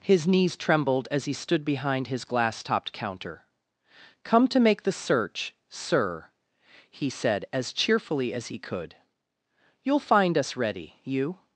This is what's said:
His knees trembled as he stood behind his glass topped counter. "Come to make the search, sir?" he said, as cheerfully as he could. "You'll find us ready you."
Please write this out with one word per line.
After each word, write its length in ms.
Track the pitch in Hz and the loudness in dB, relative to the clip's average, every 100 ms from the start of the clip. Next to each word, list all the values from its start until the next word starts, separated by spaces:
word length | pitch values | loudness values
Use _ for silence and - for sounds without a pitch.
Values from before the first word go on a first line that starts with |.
His 240 | - 190 156 | 4 4 6
knees 300 | 185 185 - | 4 2 0
trembled 500 | - 156 135 131 120 | 0 2 2 0 0
as 140 | 143 | -4
he 80 | 143 | -4
stood 300 | 131 - 170 | -8 -2 -2
behind 440 | 147 139 139 131 123 | 0 -2 -2 -2 -2
his 180 | 127 | -6
glass 380 | - 120 113 - | -2 0 0 -2
topped 280 | - 107 - | -2 -2 -2
counter. 540 | - 110 92 87 78 _ _ _ _ _ - - _ | -8 -8 -8 -12 -14 _ _ _ _ _ -20 -20 _
"Come 240 | - 233 262 | 2 4 4
to 120 | 262 | 4
make 240 | 226 208 | 4 4
the 80 | - | -2
search, 640 | - - 135 101 - - _ _ | -4 0 0 0 -6 -12 _ _
sir?" 600 | - - 156 101 82 - _ _ _ _ - _ | -14 -2 0 0 -4 -14 _ _ _ _ -20 _
he 200 | - 139 | -6 -6
said, 360 | - 120 101 - | -2 0 0 -2
as 180 | 135 123 | -6 -6
cheerfully 640 | - - 220 - 147 123 | -4 0 0 0 -4 -2
as 140 | 113 - | -4 -8
he 100 | 113 | -12
could. 380 | - 95 80 - _ _ _ _ _ _ _ _ | -8 -8 -8 -16 _ _ _ _ _ _ _ _
"You'll 160 | 262 285 | -2 -2
find 380 | - 214 185 156 | 4 4 4 2
us 180 | 131 | -2
ready 400 | 127 113 95 78 _ | -2 -4 -4 -12 _
you." 340 | 131 135 139 185 _ | -6 -2 -4 -6 _